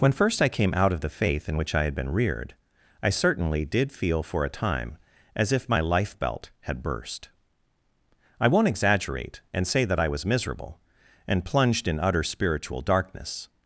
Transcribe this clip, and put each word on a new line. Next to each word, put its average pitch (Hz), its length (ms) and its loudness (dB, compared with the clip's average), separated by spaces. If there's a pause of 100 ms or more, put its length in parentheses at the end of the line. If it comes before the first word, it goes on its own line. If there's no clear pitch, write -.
When 135 100 6
first 202 300 2
I 143 80 4
came 95 240 0
out 92 200 4
of 80 80 -2
the 78 140 -6
faith 80 340 -2
in 78 80 -2
which 78 200 -2
I 76 100 2
had 73 100 -2
been 69 180 -4
reared, 85 400 -2 (500)
I 107 60 0
certainly 80 560 0
did 120 260 -2
feel 80 320 -2
for 76 220 -2
a - 140 -6
time 71 400 -4 (360)
as 110 180 0
if 127 180 -2
my 95 100 2
life 87 380 0
belt - 320 -6 (100)
had 64 220 -6
burst. - 460 -8 (1080)
I 110 80 2
won't 202 200 6
exaggerate 95 760 0 (140)
and 90 120 0
say 131 200 2
that 90 120 2
I 80 100 2
was 73 180 -2
miserable 101 500 -2 (500)
and 92 200 0
plunged 120 420 2
in 78 100 0
utter 85 240 2
spiritual 73 600 -2
darkness. - 680 -2 (160)